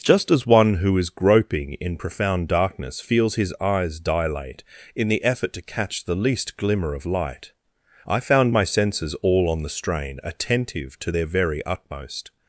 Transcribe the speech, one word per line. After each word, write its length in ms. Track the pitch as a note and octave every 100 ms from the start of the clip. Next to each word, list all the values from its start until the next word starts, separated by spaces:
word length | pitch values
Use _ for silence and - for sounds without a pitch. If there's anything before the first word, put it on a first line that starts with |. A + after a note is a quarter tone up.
Just 280 | - G3 -
as 160 | D3+ A#2
one 280 | A2+ A2
who 220 | F#2 G2 F#2+
is 140 | F2
groping 600 | - F#2 A2 - E2 C#2
in 240 | C#2+ F2
profound 520 | E2 F2 - G2 F#2 E2
darkness 540 | E2+ F#2 - C2 -
feels 340 | - A#2 A2+
his 180 | A2+ F#2+ -
eyes 400 | G2 G2 F2 D#2
dilate 640 | D#2+ D#2+ D#2+ D2 C2+ - _ - -
in 140 | - G#2+
the 140 | A2
effort 280 | B2 B2 -
to 80 | -
catch 440 | - - G2+ -
the 100 | -
least 400 | F2+ A#2+ B2 -
glimmer 380 | - G2+ G#2 D#2+
of 120 | C#2+
light, 460 | F2 F#2 D2 - - _ _ _ _ _ -
I 140 | A2
found 320 | - C3+ B2+
my 120 | A2+
senses 520 | G2 - G#2 - D#2 D#2
all 260 | F#2+ F#2 F2
on 140 | D#2+
the 60 | D2+
strain, 500 | - - D#2+ C#2 C2+
attentive 760 | - - - B2 B2 E2+ C2 -
to 120 | -
their 160 | E2+
very 400 | D#2+ F#2 F2 D2
utmost. 680 | - F2+ _ C#2+ C#2+ - - _